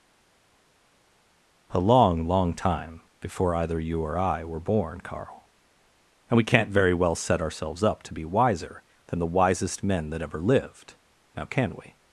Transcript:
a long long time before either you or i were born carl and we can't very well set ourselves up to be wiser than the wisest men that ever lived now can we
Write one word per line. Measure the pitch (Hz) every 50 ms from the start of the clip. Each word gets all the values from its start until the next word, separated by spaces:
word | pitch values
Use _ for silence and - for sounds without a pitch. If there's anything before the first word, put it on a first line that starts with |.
| _ _ _ _ _ _ _ _ _ _ _ _ _ _ _ _ _ _ _ _ _ _ _ _ _ _ _ _ _ _ _ _ _ _ -
a | 95
long | 90 104 123 131 117 95 85 80 82
long | 82 92 95 92 87 82
time | - - 95 85 80 78 82 80 80 _ _ _ _
before | - - - - 95 90 85
either | 85 82 82 82 82
you | 80 80 82 82
or | 80 76 78
i | 87 95 92 80 82 82
were | 82 82 78
born | 85 - 107 107 90 80 85 87
carl | - - - - - - - - _ _ _ _ _ _ _ _ _ _ _ _ _ _ _ _ _ _
and | 123
we | 117
can't | 113 - - 117 107 101
very | 98 101 95 90 90
well | 85 90 85 82
set | - - - 90 80
ourselves | 82 78 - - - 78 76 82
up | 104 107 - - -
to | - -
be | - 80
wiser | 80 90 110 123 127 101 82 90 - - - _ _ _ _ _ -
than | - 87
the | 85
wisest | 82 85 92 92 92 92 - 95 90 - -
men | - 98 98 87 78 78
that | 80 80
ever | 80 73 - 78
lived | 85 107 139 113 85 76 - - - - - _ _ _ _ _ _ _ _
now | - 76
can | - - 139 123 87 69
we | - - - _ _ _ _